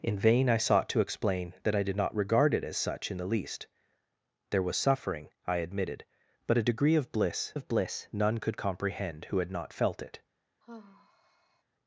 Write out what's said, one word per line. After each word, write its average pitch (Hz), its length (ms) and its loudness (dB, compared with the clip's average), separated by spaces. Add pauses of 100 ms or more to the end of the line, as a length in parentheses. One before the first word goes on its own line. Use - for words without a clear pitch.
In 107 140 0
vain 120 320 4
I 117 80 4
sought 101 320 2
to - 100 2
explain 92 540 -2 (100)
that 104 120 2
I 101 80 2
did 98 120 -2
not 98 200 0
regard 113 380 4
it 82 100 0
as 78 140 -8
such - 340 -4
in 92 60 -4
the 90 80 -4
least; 98 420 -4 (840)
there 95 140 2
was 87 120 -2
suffering, 87 540 0 (160)
I 90 120 0
admitted, 87 480 -4 (420)
but 117 100 4
a 117 60 2
degree 139 320 2
of 147 160 0
bliss 98 420 -2
of - 160 -8
bliss 104 440 -2
none 107 260 2
could 110 200 -4
comprehend 95 680 -4
who 95 140 0
had 90 100 -2
not 87 240 -6
felt 101 280 -2
it. - 180 -14 (1700)